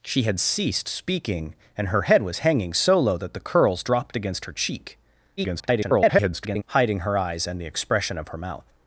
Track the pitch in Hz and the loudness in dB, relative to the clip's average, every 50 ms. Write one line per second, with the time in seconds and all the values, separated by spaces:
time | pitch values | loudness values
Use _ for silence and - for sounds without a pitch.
0 | - - - 139 113 110 98 90 - - - 214 208 139 - - - - - - | -10 -2 -2 0 2 2 0 0 -2 -2 -2 -2 -2 -2 -2 -4 -6 -8 -10 -8
1 | _ - 185 175 - 117 95 82 80 78 - _ _ _ _ - 101 90 101 101 | _ -4 -4 -2 -2 -4 -4 -4 -6 -10 -12 _ _ _ _ -4 -4 0 0 0
2 | 90 - 214 190 113 90 87 - - 160 160 120 95 85 - - - - 190 185 | 4 4 4 4 4 0 -6 0 2 2 2 2 0 -2 -2 0 2 4 4 4
3 | 139 107 92 85 92 87 - 101 - - - 175 143 104 90 - - - 120 120 | 4 2 0 0 -4 -8 -10 -12 -12 0 4 4 4 4 2 0 0 0 0 0
4 | 123 - - 117 98 98 92 - - - 80 - - - 147 - - - - _ | 0 -4 -8 -4 -4 -4 -6 -6 -8 -10 -6 -6 -4 -4 -6 -8 -10 -18 -20 _
5 | _ _ _ _ _ _ _ - 190 92 87 82 - - 123 110 104 120 131 104 | _ _ _ _ _ _ _ -4 -4 -2 -4 -4 0 0 2 2 2 2 4 6
6 | - 208 135 - 101 95 85 - - - 101 101 - - - 139 127 110 104 95 | 6 6 4 4 2 2 -2 -4 -6 -4 -4 -4 -4 2 2 2 4 4 0 -2
7 | 87 104 101 98 92 87 85 85 - 87 90 87 85 78 - - - _ 110 104 | 0 0 0 0 0 0 -4 -4 -4 -4 -6 -6 -8 -8 -8 -8 -2 _ 0 0
8 | 101 - 95 82 78 - - 82 85 90 80 - _ _ _ _ _ | 0 -2 -6 -8 -8 -8 -10 -8 -8 -8 -8 -10 _ _ _ _ _